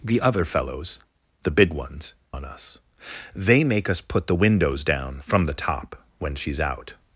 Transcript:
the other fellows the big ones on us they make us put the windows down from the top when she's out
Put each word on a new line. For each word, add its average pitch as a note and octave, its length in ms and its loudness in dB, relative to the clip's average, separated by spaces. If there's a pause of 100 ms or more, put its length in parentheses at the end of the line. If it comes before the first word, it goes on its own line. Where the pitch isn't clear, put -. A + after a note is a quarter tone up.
the A2+ 180 2
other G#2 240 2
fellows C2 540 -6 (440)
the F2+ 80 0
big E2+ 220 4
ones C2+ 420 -10 (160)
on C2 120 -10
us - 360 -14 (560)
they A#2 280 4
make G#2+ 260 2
us F2+ 120 0
put - 260 -2
the F2+ 80 2
windows E2+ 480 4
down C#2 380 -4
from F#2 240 2
the D2 80 -2
top - 420 -4 (240)
when D2 160 -4
she's C#2+ 240 -4
out C#2+ 340 -6 (220)